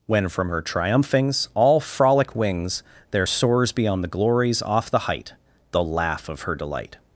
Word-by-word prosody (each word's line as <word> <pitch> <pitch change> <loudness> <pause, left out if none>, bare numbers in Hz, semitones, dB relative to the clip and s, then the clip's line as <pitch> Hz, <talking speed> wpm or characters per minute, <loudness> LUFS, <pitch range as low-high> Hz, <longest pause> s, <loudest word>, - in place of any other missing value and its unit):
When 105 -4 +1
from 90 +2 -3
her 85 -1 -3
triumphings, 135 - +1
All 150 +3 +6
frolic 135 -2 +2
wings 95 -5 -2 0.3
There 95 -3 +1
soars 125 +2 +2
beyond 100 -6 -1
the - - -4
glories 115 +6 +1
off 110 +2 -1
the - - +3
height, - - -5 0.4
The 90 - +1
laugh 80 -1 -3
of - - -9
her - - -3
delight! 75 0 -8
110 Hz, 170 wpm, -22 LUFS, 90-125 Hz, 0.4 s, All